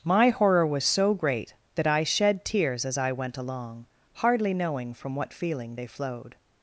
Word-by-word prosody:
"My 200 +9 +6
horror 195 -8 +4
was 145 -3 -1
so 195 +8 +4
great, 140 - -2 0.2
that 160 -1 -1
I 155 0 +3
shed 205 +5 +2
tears 135 - 0
as 130 0 -2
I 130 -1 0
went 130 -1 -6
along, 125 -3 -8 0.3
hardly 225 -5 +1
knowing 140 -9 -4
from 135 +2 -8
what 145 - -5
feeling 130 -9 -6
they 125 +1 -9
flowed. 125 0 -9
145 Hz, 180 wpm, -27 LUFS, 125-185 Hz, 0.3 s, My